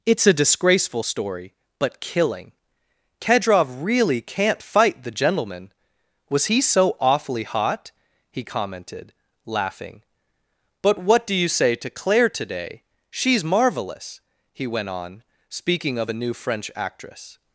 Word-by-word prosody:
"It's 230 -1 +4
a 200 - +9
disgraceful 150 -4 +4
story, 95 -4 -6 0.2
but - - -3
killing. - - -2 0.7
Kedrov 195 - +3
really 220 - +2
can't 205 - -1
fight 210 - +2
the 120 - -8
gentleman! 100 -3 -2 0.6
Was 140 0 +2
he 230 +5 +3
so 185 -8 +4
awfully 130 -3 +1
hot?" - - -3 0.4
he - - -8
commented, 95 -3 -9 0.3
laughing. - - -6 0.8
"But 205 -1 +3
what 225 +5 +3
do 200 - -3
you 175 -2 +2
say 120 -6 +3
to 130 - -9
Claire 220 - +2
today? - - -8 0.3
She's 255 - +1
marvelous," 215 +10 -1 0.3
he 130 - -6
went 110 -4 -4
on, 90 +4 -10 0.3
speaking 155 -8 -2
of 115 0 -3
a - - -3
new 120 +1 -4
French 110 -3 -5
actress. - - -10
145 Hz, 135 wpm, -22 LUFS, -, 0.8 s, a